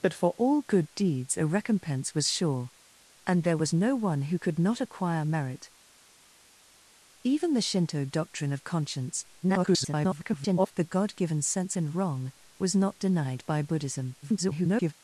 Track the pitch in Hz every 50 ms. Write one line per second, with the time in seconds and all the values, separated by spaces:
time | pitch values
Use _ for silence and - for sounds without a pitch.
0 | - 185 - - - 175 - - 233 262 294 302 - - 214 185 160 - - -
1 | 202 185 143 127 127 - - - 160 151 165 208 - - 214 190 - 160 139 131
2 | 139 - - 156 143 - - - 185 156 135 127 123 123 - - - - - -
3 | - - - - - - 180 175 160 175 165 151 156 147 170 165 196 247 277 247
4 | 214 190 156 139 139 147 185 170 - 185 156 165 170 196 240 - 262 - - -
5 | 185 175 165 160 151 151 160 160 139 131 127 - - - - - - - - -
6 | - - - - - - - - - - - - - - - - - - - -
7 | - - - - - 247 277 302 359 339 294 233 196 - - 190 170 156 - 147
8 | 139 135 - 156 156 - - - 151 139 139 139 - - 180 165 147 - - 139
9 | 127 147 - - - - - - - 185 190 185 180 196 185 - - - 147 147
10 | 151 185 185 143 - - 214 139 139 202 185 180 190 - - - 170 - - 185
11 | 202 214 - - 185 160 160 151 147 - - 196 180 185 - 180 165 147 156 180
12 | 196 180 139 131 131 131 - - - - - - 190 185 165 190 196 190 - -
13 | - - 185 165 143 131 131 123 - - 156 151 147 147 165 156 139 135 - 139
14 | 131 127 127 - - 139 226 185 170 190 151 151 180 165 196 240 180 160 - -